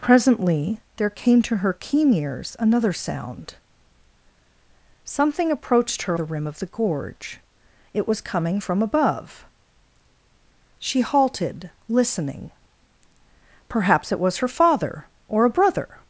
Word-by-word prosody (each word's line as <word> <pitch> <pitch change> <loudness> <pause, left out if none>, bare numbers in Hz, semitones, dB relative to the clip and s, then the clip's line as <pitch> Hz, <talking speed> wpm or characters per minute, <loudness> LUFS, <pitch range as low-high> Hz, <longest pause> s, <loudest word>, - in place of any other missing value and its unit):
Presently 220 - +4 0.2
there 210 -2 0
came 240 +2 +4
to 225 0 -1
her 195 -1 0
keen 285 +10 +2
ears 145 - -3
another 225 -1 +3
sound. 170 - -8 1.5
Something 300 +3 0
approached 240 -4 +1
her 175 - -1
the 165 -1 -2
rim 155 -1 -6
of 150 0 -9
the 195 - -6
gorge. 180 -7 -5 0.5
It 205 +1 -2
was 220 -1 -1
coming 175 +2 -2
from 195 0 -1
above. 285 +7 -1 1.3
She 260 - -1
halted, 245 - 0 0.2
listening. 225 - -1 1.2
Perhaps 205 -9 +2
it - - -1
was 185 0 0
her 250 - 0
father, 260 - +2 0.2
or 215 +2 +3
a 245 - +5
brother. 375 +8 +2
220 Hz, 125 wpm, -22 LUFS, 175-250 Hz, 1.5 s, a